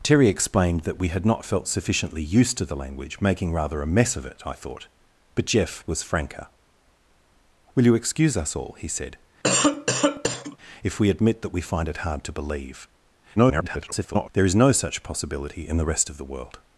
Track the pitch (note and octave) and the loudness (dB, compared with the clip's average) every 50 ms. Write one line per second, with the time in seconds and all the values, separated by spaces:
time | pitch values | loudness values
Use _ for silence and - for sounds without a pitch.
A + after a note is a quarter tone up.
0 | - - D3 D3 C3+ G#2 F2+ - - - - G2+ F2+ F2 E2+ E2 D#2 G2 D#2+ - | 4 6 6 8 8 6 4 2 -4 0 2 2 2 2 0 0 -2 -4 -4 -2
1 | F#2 F2 E2 F#2+ F2 A2 A2+ - - - G#2 - - - - G2+ - - A#2 - | -4 -2 -2 0 2 2 0 0 -2 -4 -4 -2 -2 -2 -6 -4 -2 -2 -2 -2
2 | - E2 - D#2+ D2+ D2 F#2 A#2+ B2 - - - F#2+ - - C#2 C#2 C2 C2+ C2 | -2 -4 -6 -8 -6 2 4 4 4 4 2 -4 -4 -6 -6 -8 -8 -10 -10 -12
3 | C#2 D2 - - G2 G2 F#2 - F#2+ E2+ E2 E2 D2+ D2 D#2 D2+ C#2+ D#2 F2 A2+ | -12 -12 -6 0 0 0 0 0 -2 -2 -2 -2 -2 -2 -2 -4 -2 2 4 4
4 | B2 - - C#2+ C2 C2 - - - - C2 - - C2 B1+ - - _ _ _ | 4 2 0 -6 -10 -12 -14 -12 -12 -12 -12 -10 -12 -14 -14 -14 -16 _ _ _
5 | _ _ _ _ _ _ _ - F2 - - A2 F2 - - - - - E2 - | _ _ _ _ _ _ _ -4 -2 2 2 2 2 2 -4 -12 -6 -6 -6 -6
6 | - - - E2 C#2+ C#2 - - - - _ _ _ _ _ _ _ _ _ _ | -4 -2 -2 -2 -2 -4 -10 -16 -18 -18 _ _ _ _ _ _ _ _ _ _
7 | _ _ _ _ _ _ _ _ _ _ _ _ _ _ _ C3+ B2 A#2+ A2+ A2 | _ _ _ _ _ _ _ _ _ _ _ _ _ _ _ 4 6 6 6 4
8 | - - - - D#3+ D#3 A#2 F#2+ D2+ - - C#2+ C2 - - - - D#2+ - - | 2 -2 0 2 2 2 2 0 -4 -4 -6 -6 -8 -10 -12 -12 -10 -8 -8 -8
9 | - - - _ _ _ _ _ - - - - - D4 C#4+ C#4+ - - - - | -8 -10 -14 _ _ _ _ _ -2 0 2 4 2 2 0 0 -6 -4 -2 2
10 | - C#4+ C#4+ - - - - - - - - _ - - - - - G2 - - | 0 0 0 0 -6 -6 -6 -6 -12 -16 -16 _ -20 -20 -20 -4 -4 -4 0 4
11 | A2 G2+ F#2 - A2 A2+ G#2+ - - F2+ - F#2 E2+ - G2 E2 E2 D#2 D2+ - | 4 4 4 4 4 4 4 2 -6 -6 -6 -6 -4 -2 -2 -2 -2 -2 -4 -4
12 | - E2+ D2+ C#2+ - - D2+ D2+ D2 D2 D2+ C#2+ C2+ C2 C2 - - _ _ _ | -4 -4 -4 -4 -8 -10 -8 -8 -6 -6 -6 -8 -8 -12 -16 -18 -20 _ _ _
13 | _ _ _ _ _ _ - G#2+ A#2 C3 - D#2+ E2+ F2 - D2+ - - - - | _ _ _ _ _ _ 2 4 4 6 4 2 -4 -4 -6 -8 -8 -6 -6 -6
14 | F#2+ - - G2+ - - - G2 F#2+ F#2 F2 G#2+ B2+ C#3 B2+ - - D2+ - - | -6 -2 -2 -4 -4 0 2 2 4 4 6 6 6 6 6 4 0 -4 -6 -8
15 | - - D2+ - - D2 D2 C#2 C#2 D2 - - D#2+ - D#2 E2 D#2 D2+ D#2 - | -10 -10 -8 -8 -6 -6 -6 -6 -8 -8 -10 -12 -6 -2 0 0 2 0 0 -2
16 | - - C#2 C#2+ C#2 C2+ C#2 B1+ B1 - - - _ _ _ | -2 -4 -6 -12 -12 -10 -10 -12 -12 -14 -16 -20 _ _ _